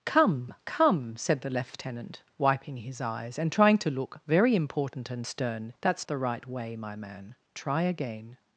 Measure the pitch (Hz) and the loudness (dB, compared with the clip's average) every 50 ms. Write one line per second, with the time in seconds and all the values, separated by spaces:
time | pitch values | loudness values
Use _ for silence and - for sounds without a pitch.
0 | _ - - 311 320 233 151 123 127 120 - _ _ - - - 320 302 208 147 | _ 4 6 6 6 6 4 0 -4 -8 -12 _ _ -10 2 4 4 6 6 2
1 | 123 117 113 113 - - 156 131 - 139 127 123 123 - - - - 131 123 120 | -2 -6 -10 -6 2 2 2 2 2 -2 -2 -2 -4 -4 -12 -12 -10 -8 -8 -8
2 | 123 - - - _ _ _ - 139 135 135 127 - - 139 120 104 127 131 - | -10 -12 -14 -18 _ _ _ 2 4 4 4 2 -2 -10 -10 -8 -8 -10 -8 -6
3 | 135 117 113 113 117 120 120 - 165 160 - - 208 208 214 208 - 156 135 127 | -6 -4 -4 -6 -8 -8 -4 -2 -2 0 6 8 8 8 8 6 2 -2 -2 -2
4 | 135 - - 156 _ - 151 180 220 262 240 180 151 139 - 147 139 135 - 135 | -4 -6 -8 -16 _ 2 4 4 6 6 4 2 0 0 -2 -2 -2 -2 -4 -8
5 | 120 - 127 120 117 - - - 131 120 113 113 110 113 123 _ - 190 180 - | -8 -6 -6 -6 -6 -8 -4 -4 -4 -2 -2 -4 -8 -10 -12 _ -2 -2 -2 -2
6 | - - 151 135 131 123 120 113 - 123 127 127 117 113 117 113 110 107 104 107 | -6 -6 -4 -2 -2 -2 -2 -4 -8 -10 -8 -8 -6 -8 -8 -8 -8 -8 -8 -10
7 | 107 98 101 98 98 101 - _ _ _ _ - - 139 139 160 175 180 175 - | -10 -10 -12 -14 -14 -16 -18 _ _ _ _ -10 -4 -2 0 0 0 0 -2 -4
8 | 143 123 110 110 110 117 123 _ _ _ _ | -6 -6 -6 -10 -12 -16 -18 _ _ _ _